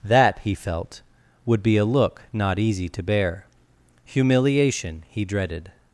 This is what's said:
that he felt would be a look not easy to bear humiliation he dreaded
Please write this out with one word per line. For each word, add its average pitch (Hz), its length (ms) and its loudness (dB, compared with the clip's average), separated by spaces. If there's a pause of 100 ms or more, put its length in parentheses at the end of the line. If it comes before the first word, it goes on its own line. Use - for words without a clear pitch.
that 113 400 4
he 101 120 -2
felt - 480 -8 (440)
would 117 160 2
be 110 160 4
a 104 80 2
look 117 360 0 (100)
not 98 280 -2
easy 98 300 -2
to - 120 -10
bear 95 440 -2 (600)
humiliation 131 1040 0
he 104 160 -4
dreaded 90 460 -6 (220)